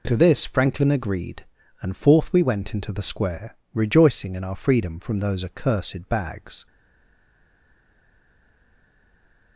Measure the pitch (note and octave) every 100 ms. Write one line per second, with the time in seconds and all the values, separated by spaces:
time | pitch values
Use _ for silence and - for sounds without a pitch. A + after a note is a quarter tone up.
0 | - A#2+ E3+ D3 - - C3+ - C#3 C#3+
1 | G#2+ F#2+ E2+ - - _ _ _ F#2 F#2
2 | - D#3 - F3+ C#3 G2+ G2 G#2 - G2+
3 | - - F#2+ E2 A2 _ _ A2 A2 D#3
4 | D#3+ - G2 F#2 F#2 F#2+ - B2 F#2 E2
5 | - G#2 G2+ F#2+ F#2 - C3+ G#2 - F2+
6 | F2 A2 E2 D2 - - - _ _ _
7 | _ _ _ _ _ _ _ _ _ _
8 | _ _ _ _ _ _ _ _ _ _
9 | _ _ _ _ _